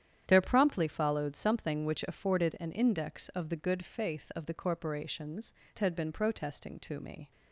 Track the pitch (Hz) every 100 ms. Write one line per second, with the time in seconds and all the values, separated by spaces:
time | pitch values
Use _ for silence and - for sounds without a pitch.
0 | _ _ - 190 185 247 285 - 156 -
1 | 147 147 147 139 208 233 - 151 151 156
2 | - - 196 185 165 - 165 - 247 170
3 | 151 - - 185 156 156 180 185 - -
4 | 214 151 - 165 151 160 180 170 160 147
5 | 151 - 151 170 226 _ - - 196 170
6 | 156 - 214 - 147 - - - - 147
7 | - - 143 _ _